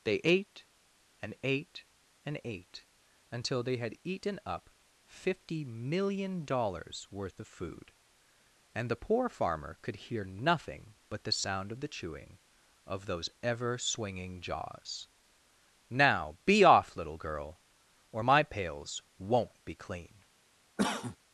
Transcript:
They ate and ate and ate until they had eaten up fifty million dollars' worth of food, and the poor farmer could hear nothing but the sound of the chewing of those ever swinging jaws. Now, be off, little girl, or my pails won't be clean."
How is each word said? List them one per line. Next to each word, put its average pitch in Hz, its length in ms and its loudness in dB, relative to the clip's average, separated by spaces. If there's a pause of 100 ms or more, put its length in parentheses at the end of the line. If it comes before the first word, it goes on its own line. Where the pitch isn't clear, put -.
They 104 200 2
ate 185 420 2 (560)
and 107 220 -8
ate 135 420 -4 (400)
and 147 180 -6
ate 98 420 -12 (460)
until 123 300 -2
they 127 160 -2
had 117 260 -6
eaten 190 420 -4
up 87 260 -6 (340)
fifty - 580 -4
million 185 800 -2
dollars' 120 680 -2
worth 98 280 -8
of 110 80 -12
food, - 440 -10 (840)
and 117 160 -4
the 117 140 -2
poor 240 260 2
farmer 80 540 -2
could - 240 -8
hear 110 180 -4
nothing 107 680 -2 (140)
but 107 140 -6
the 110 80 -4
sound 98 400 -2
of 117 100 -8
the 147 60 -4
chewing - 520 -10 (480)
of 98 180 -6
those 87 240 -2 (140)
ever 120 340 0
swinging 92 640 -4
jaws. - 680 -8 (800)
Now, 113 580 4
be 202 180 8
off, 131 340 10
little 80 200 -6
girl, 76 420 -6 (520)
or 110 120 -4
my 139 240 6
pails 80 560 -6 (180)
won't 104 460 0
be 82 100 -8
clean." - 480 -12 (1120)